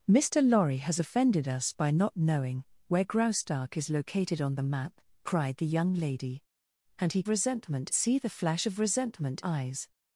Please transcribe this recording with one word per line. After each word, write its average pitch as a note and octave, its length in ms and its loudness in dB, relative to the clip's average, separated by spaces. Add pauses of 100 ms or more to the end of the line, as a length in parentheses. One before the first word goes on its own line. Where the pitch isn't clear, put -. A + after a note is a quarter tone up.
"Mister C#4+ 340 6
Lorry G#3 360 4
has D3+ 220 -2
offended G3+ 480 2
us C3 260 -4
by D3 180 0
not F3+ 260 2
knowing C#3 480 0 (220)
where F3+ 180 2
Graustark G3 720 -2
is D3 120 -4
located D#3 520 -2
on C#3 140 0
the C3+ 80 -2
map," C3+ 360 -4 (240)
cried C3+ 340 0
the E3 80 -2
young E3 280 2
lady, C#3 500 -4 (560)
and E3+ 140 0
he F#3+ 140 0
resentment G#3+ 640 -2
see B3+ 260 2
the A#3 120 -4
flash E3 360 -2
of G3 120 -4
resentment G#3+ 640 -2
eyes. C3+ 460 -4 (260)